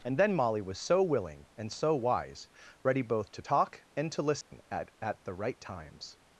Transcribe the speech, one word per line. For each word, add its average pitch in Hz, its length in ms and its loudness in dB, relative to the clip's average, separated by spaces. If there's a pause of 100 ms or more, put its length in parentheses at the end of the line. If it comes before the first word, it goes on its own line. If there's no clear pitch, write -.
And 131 140 -2
then 202 160 4
Molly 113 300 2
was 92 160 -6
so 185 240 4
willing 90 420 0 (120)
and 110 160 -6
so 156 240 2
wise; 101 520 -2 (360)
ready 131 180 4
both 113 300 0
to - 100 -12
talk - 460 0 (100)
and 151 160 -2
to - 100 -2
listen 143 380 -2 (100)
at 87 300 -6
at 107 240 -6
the 98 100 -8
right 107 240 -4
times. 78 600 -14 (220)